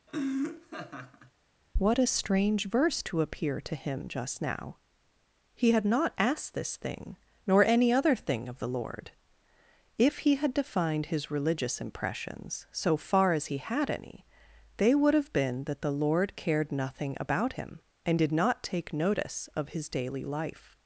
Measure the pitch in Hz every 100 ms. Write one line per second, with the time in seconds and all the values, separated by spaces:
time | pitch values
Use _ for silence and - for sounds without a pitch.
0 | _ - 269 269 311 - _ 196 - 135
1 | 131 _ - _ _ _ _ - 196 247
2 | 254 - - 190 202 214 196 240 320 -
3 | - 165 151 - 151 131 - 147 - 135
4 | - 135 127 - 143 - - - _ _
5 | _ _ _ _ _ - 233 233 202 240
6 | 330 - 208 - - - - - - -
7 | - - _ _ - 196 214 233 247 254
8 | 302 254 - 117 117 123 120 123 - -
9 | - _ _ _ _ _ _ _ _ -
10 | 254 - 294 277 285 277 269 190 165 156
11 | 151 156 - 147 147 160 120 - 117 -
12 | 95 - - - - - - - 180 156
13 | - 190 190 160 - 139 - 254 294 120
14 | - - _ _ - - - - 208 285
15 | 294 302 285 147 135 127 139 143 151 143
16 | 151 160 196 - - 156 151 139 135 -
17 | 139 135 - 143 254 - - - _ _
18 | - 165 151 156 208 - - 175 - 147
19 | 175 208 - - - - 139 165 147 143
20 | 127 135 139 147 160 - - _